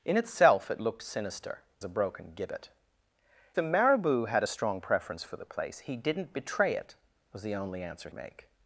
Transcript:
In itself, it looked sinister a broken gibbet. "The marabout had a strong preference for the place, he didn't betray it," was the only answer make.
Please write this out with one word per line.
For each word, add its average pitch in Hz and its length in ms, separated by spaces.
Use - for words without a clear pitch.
In 190 140
itself, 170 540
it 78 80
looked 110 240
sinister - 560
a 98 40
broken 90 460
gibbet. - 360
"The 175 80
marabout 165 680
had 110 140
a 104 40
strong 98 360
preference - 420
for - 140
the - 80
place, - 340
he 135 160
didn't 156 380
betray 156 420
it," - 200
was 95 100
the 104 140
only 95 260
answer 82 320
make. - 360